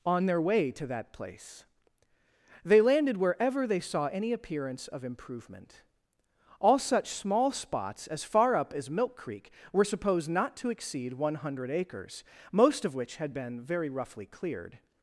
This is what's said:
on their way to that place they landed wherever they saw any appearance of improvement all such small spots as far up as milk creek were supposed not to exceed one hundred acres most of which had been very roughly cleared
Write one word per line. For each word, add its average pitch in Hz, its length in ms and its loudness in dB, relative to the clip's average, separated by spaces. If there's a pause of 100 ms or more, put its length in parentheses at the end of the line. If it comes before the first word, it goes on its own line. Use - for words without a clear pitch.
on 180 200 2
their 175 160 2
way 170 300 2
to 143 160 -8
that 120 260 -8
place - 520 -14 (960)
they 214 180 8
landed 269 360 4
wherever 240 480 2
they 208 140 0
saw 147 280 -2
any 208 260 -2
appearance 143 540 -6
of 135 160 -10
improvement 120 800 -12 (760)
all 233 180 8
such 240 320 0
small 226 420 0
spots 107 560 -6
as 160 160 -8
far 233 320 4
up 147 180 0
as 139 180 -6
milk 240 240 -2
creek - 360 -12 (200)
were 196 140 4
supposed 180 440 0
not 185 280 -2
to 247 120 -4
exceed 127 440 -6
one 151 220 -2
hundred 139 360 -6
acres 143 540 -6 (260)
most 226 340 6
of 147 100 -4
which 123 220 -6
had 147 160 -6
been 120 280 -8
very 160 280 -4
roughly 123 360 -8
cleared 101 540 -10 (240)